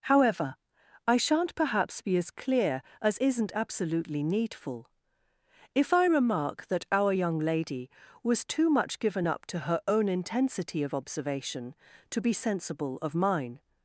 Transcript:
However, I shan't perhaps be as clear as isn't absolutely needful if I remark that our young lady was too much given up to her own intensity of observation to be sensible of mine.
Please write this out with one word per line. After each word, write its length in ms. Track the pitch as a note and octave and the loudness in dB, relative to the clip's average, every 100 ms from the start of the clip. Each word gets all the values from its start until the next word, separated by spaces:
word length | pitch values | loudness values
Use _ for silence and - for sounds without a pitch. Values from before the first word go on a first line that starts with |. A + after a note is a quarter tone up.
However, 540 | - C#4 B3 F#3+ C3+ - _ _ _ - - | 4 4 6 2 -6 -6 _ _ _ -6 2
I 100 | A#3+ | 2
shan't 380 | - D#4 F4 | 4 2 2
perhaps 460 | - D4+ G#3+ - - | 0 0 2 -2 -4
be 160 | - F3+ | 0 0
as 140 | F3 | -2
clear 500 | - - B3+ F#3+ C3+ - - | -8 -2 2 2 -2 -8 -2
as 160 | G#3+ G#3 | -2 2
isn't 340 | C4+ B3 G#3 | 0 0 -2
absolutely 720 | G#3+ A3+ - E3+ E3 E3 D3 | -2 -6 -4 -2 -2 -2 -2
needful 680 | D3+ G3+ A3+ - - A#2+ A#2 _ _ _ _ _ _ _ - | 0 0 -2 -6 -10 -10 -12 _ _ _ _ _ _ _ -4
if 200 | C4+ C#4+ | 0 4
I 120 | F4+ | 4
remark 640 | F4+ D#4 A#3+ F#3 C#3+ - - | 4 4 4 2 -2 -4 -4
that 200 | F3+ - | -4 0
our 220 | G3 G3+ | 2 2
young 280 | F#3+ F3 D#3+ | 2 0 0
lady 500 | D#3 D#3+ D#3+ C3 B2 - - - | 0 0 -2 -6 -8 -18 -20 -6
was 220 | A3+ A#3+ | 0 0
too 240 | - - E4 | -2 0 4
much 320 | C#4 - - | 2 0 -2
given 260 | A3 F#3 F3 | -2 0 0
up 200 | - - | -2 -6
to 140 | F3 | -6
her 200 | C#3 E3+ - | -2 -2 0
own 200 | G#3+ G#3 | 2 2
intensity 760 | F3+ F3+ A#3 C4 - E3+ D#3+ | 0 -2 0 0 -2 -4 -2
of 100 | C#3+ | -2
observation 800 | C#3 C3+ - C#3 C#3 - C3+ B2 - - - _ | -4 -6 -6 -4 -4 -6 -8 -10 -14 -20 -20 _
to 120 | A#3 | -2
be 100 | A#3+ | 0
sensible 680 | - A#3 G3 - D#3 C#3+ C3 | 0 -2 -4 -6 -6 -6 -4
of 180 | D3+ D#3+ | -2 0
mine. 440 | F#3+ F3 B2 A#2+ _ _ | 2 0 -4 -10 _ _